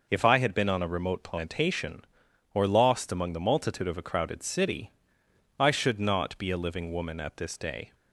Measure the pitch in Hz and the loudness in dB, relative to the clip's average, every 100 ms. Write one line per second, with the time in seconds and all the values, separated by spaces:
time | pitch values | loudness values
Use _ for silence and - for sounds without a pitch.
0 | _ 98 117 127 123 95 101 92 87 87 | _ 4 6 6 4 2 2 0 0 -2
1 | 90 90 - 85 80 - 165 - - - | -2 -4 -4 -8 -6 -2 -2 -2 -8 -10
2 | - _ _ _ _ 104 98 104 127 123 | -20 _ _ _ _ 0 4 6 6 4
3 | - 90 87 82 92 151 - - 90 85 | -2 -4 -2 -2 0 0 0 -4 -4 -4
4 | - 90 82 82 - - 190 76 110 _ | -2 -2 -2 -6 -6 -2 -2 -2 -10 _
5 | _ _ _ _ _ - 139 147 135 107 | _ _ _ _ _ 2 2 4 0 2
6 | 104 95 71 - 92 90 87 87 85 85 | 2 2 0 -4 -4 -2 -2 -4 -4 -4
7 | 82 80 73 - 82 - 85 58 - _ | -6 -6 -8 -6 -8 -6 -8 -8 -12 _
8 | _ | _